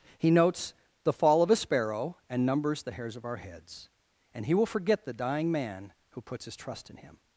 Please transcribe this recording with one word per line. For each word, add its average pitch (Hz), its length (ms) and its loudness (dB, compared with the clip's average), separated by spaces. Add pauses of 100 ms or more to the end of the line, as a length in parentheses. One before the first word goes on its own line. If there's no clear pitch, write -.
(180)
He 165 140 4
notes 170 420 4 (300)
the 147 100 2
fall 160 280 6
of 170 80 4
a 220 60 8
sparrow, 120 640 -2 (100)
and 127 180 0
numbers 147 380 0
the 120 80 -8
hairs 117 240 -10
of 117 80 -14
our 120 140 -8
heads; 87 520 -18 (440)
and 110 120 -8
he 147 100 0
will 214 120 4
forget 202 380 -2
the 131 80 -8
dying 139 400 -2
man 101 400 -6 (180)
who - 100 -12
puts - 240 -12
his 113 120 -14
trust - 340 -14
in 117 60 -16
him. - 220 -20 (180)